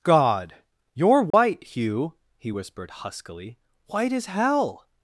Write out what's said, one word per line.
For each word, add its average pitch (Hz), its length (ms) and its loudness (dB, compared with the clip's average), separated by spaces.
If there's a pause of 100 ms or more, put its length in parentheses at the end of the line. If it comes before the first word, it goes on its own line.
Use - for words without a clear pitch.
"God! 117 520 2 (380)
you're 226 300 4
white, 208 400 2
Hugh," 120 500 -4 (240)
he 113 140 -10
whispered 98 560 -10
huskily, 92 540 -14 (280)
"white 240 260 -4
as 247 140 -4
hell. 240 640 -2 (140)